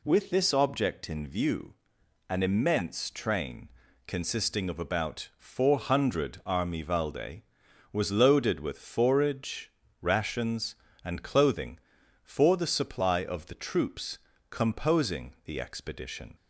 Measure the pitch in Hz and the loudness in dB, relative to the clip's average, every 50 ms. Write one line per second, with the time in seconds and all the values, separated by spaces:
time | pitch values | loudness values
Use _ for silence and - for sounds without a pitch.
0 | _ 143 151 208 202 - 175 190 180 - - 135 143 139 143 - 107 90 - - | _ 4 2 2 2 2 0 2 2 4 4 4 4 2 2 0 0 0 0 -4
1 | - - 80 76 76 67 71 101 135 156 113 - - - - _ _ _ _ _ | -8 -6 -4 -4 -4 -4 -2 -2 0 0 0 -2 -4 -10 -18 _ _ _ _ _
2 | _ _ _ _ _ - 92 92 95 95 98 104 131 170 170 123 90 71 - - | _ _ _ _ _ -4 0 0 2 2 2 2 4 4 2 2 0 -4 -8 -8
3 | - - - - - 113 107 95 76 64 60 53 - - - - - _ _ _ | -10 -10 -10 -6 -2 0 0 0 -2 -4 -8 -12 -16 -18 -20 -20 -20 _ _ _
4 | _ - - 90 82 - - 113 - - - 104 92 90 80 78 85 71 90 85 | _ -6 -4 -4 -4 -2 -2 -2 -2 -2 -2 -2 -2 -2 -4 -4 -4 -2 -2 -2
5 | 80 76 - - - - _ _ - - - - 131 139 147 131 - - 131 143 | -2 -2 -4 -10 -14 -16 _ _ -20 -14 -2 2 4 4 4 2 2 0 2 2
6 | 143 127 - 82 73 65 - - _ 101 92 90 90 90 85 82 76 76 87 85 | 2 2 0 0 -2 -4 -6 -10 _ -2 0 0 0 0 -2 -4 -2 -2 0 0
7 | 80 76 71 62 55 57 78 113 _ _ _ _ _ _ _ - _ _ - 104 | 0 -2 -4 -6 -8 -8 -10 -14 _ _ _ _ _ _ _ -20 _ _ -2 -2
8 | 104 95 101 104 123 135 147 143 117 113 87 76 76 73 69 - - - - 117 | -2 0 4 6 8 8 8 6 4 2 0 0 -2 -6 -6 -6 -14 -6 0 2
9 | 120 127 131 139 147 147 139 135 - - - - - _ _ _ _ _ _ _ | 4 4 4 4 2 2 -2 -4 -10 -12 -12 -12 -14 _ _ _ _ _ _ _
10 | - 87 92 110 104 - - 120 117 113 113 113 - - - _ _ _ _ _ | 2 2 2 2 2 -2 -4 -2 -2 -2 -2 -4 -6 -8 -10 _ _ _ _ _
11 | - 87 87 - - - - 135 147 139 98 76 65 60 62 - _ _ _ _ | -8 -6 -6 -6 -8 2 4 4 4 4 2 0 -6 -10 -10 -18 _ _ _ _
12 | _ _ _ _ _ - - - 139 170 185 180 175 - - - - - - - | _ _ _ _ _ -12 2 4 4 4 6 2 0 -2 -2 -2 -4 -4 -2 0
13 | 95 92 90 90 90 - 85 82 80 - 87 _ - - - 180 135 - - - | 2 2 2 2 0 -4 -6 -6 -6 -12 -14 _ -12 -2 0 0 0 0 -2 -10
14 | - - - - _ _ _ _ _ _ - - 117 113 107 - - 151 170 165 | -12 -12 -12 -14 _ _ _ _ _ _ -4 -2 0 0 0 0 0 2 2 2
15 | 139 98 87 67 60 60 - _ _ - 78 65 62 - - - - - 71 - | 2 0 -4 -6 -8 -12 -16 _ _ -8 -6 -6 -6 -8 -10 -10 -10 -10 -10 -10
16 | 65 - - - 58 55 - _ _ | -10 -12 -10 -12 -14 -16 -16 _ _